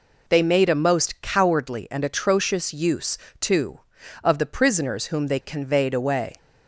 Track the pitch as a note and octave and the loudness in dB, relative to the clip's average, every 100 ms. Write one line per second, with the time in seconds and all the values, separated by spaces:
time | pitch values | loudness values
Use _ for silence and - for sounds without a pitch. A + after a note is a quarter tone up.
0 | _ _ _ E3+ E3 F3+ F3+ D3 E3+ F3 | _ _ _ 2 4 4 4 4 2 2
1 | - - - G3 F#3 D#3 C3 A#2+ - C#3 | 0 -8 -4 2 2 2 -2 -10 -6 -4
2 | C#3 - - G3 - F#3 - D3 E3+ B2 | -4 -2 0 2 0 -4 -6 -2 -2 0
3 | - - - _ - F#3 G#2+ - _ _ | -4 -10 -14 _ 0 0 0 -8 _ _
4 | - - F3 D3 D3 - C4+ F3+ C#3 G#2+ | -20 -2 0 0 -2 2 2 2 -4 -4
5 | - D#3 D3 C#3 - D3+ C3+ C#3+ C3+ B2+ | -4 -4 -2 -4 -4 -8 0 0 2 -2
6 | C3+ C3+ A2 - _ _ | -2 -2 -4 -12 _ _